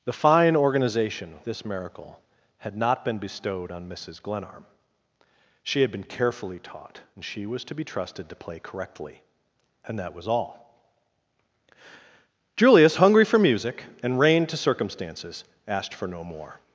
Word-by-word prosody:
The 125 - -6
fine 165 +4 +5
organization 115 - 0
this 115 - -8
miracle 95 -4 -11 0.4
had 105 -2 -11
not 115 +3 0
been 120 - -4
bestowed 95 -3 -8
on 90 0 -13
Missus 85 -1 -14
Glenarm. 100 -1 -10 1.0
She 140 - -2
had 135 - +3
been 95 0 -10
carefully 120 -8 -5
taught; - - -18
and - - -18
she 100 - -9
was 125 +3 -7
to - - -12
be 155 - -7
trusted 155 - -9
to - - -16
play - - -14
correctly - - -13 0.7
and 110 -3 -7
that 90 -1 -10
was 85 +3 -15
all. 115 +1 -5 1.8
Julius, 165 -10 +8
hungry 205 +5 +7
for 225 +2 +3
music, 120 - +1 0.2
and 125 +1 -2
reigned 160 +3 +5
to 160 - -6
circumstances, - - -5 0.2
asked - - -5
for - - -8
no 85 -2 -11
more. 80 -3 -15
115 Hz, 150 wpm, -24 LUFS, 95-145 Hz, 1.8 s, Julius